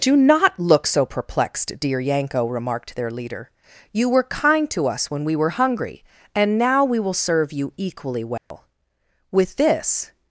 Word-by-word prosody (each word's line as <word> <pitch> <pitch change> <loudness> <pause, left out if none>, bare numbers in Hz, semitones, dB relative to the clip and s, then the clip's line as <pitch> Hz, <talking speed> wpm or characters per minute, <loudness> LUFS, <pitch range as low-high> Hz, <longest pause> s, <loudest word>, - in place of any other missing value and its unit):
"Do 270 +2 +5
not 305 - +6
look 165 -4 +4
so - - +3
perplexed, - - -4
dear 135 -3 -1
Yanko," 140 -2 -1
remarked 120 0 -6
their 120 -2 -4
leader. 120 0 -10 0.4
"You 235 +4 0
were 255 +1 +4
kind 300 +4 +2
to 160 -8 -1
us - - -2
when 145 0 -4
we 155 +1 -1
were 160 +9 0
hungry, 255 -2 -1 0.3
and 205 +1 +2
now 255 +4 +4
we 245 -4 +1
will 195 -3 -2
serve 160 -4 0
you 140 -1 -5
equally 135 -11 -6
well." 115 0 -10 0.7
With 190 +2 +1
this 315 +2 +1
175 Hz, 170 wpm, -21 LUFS, -, 0.7 s, not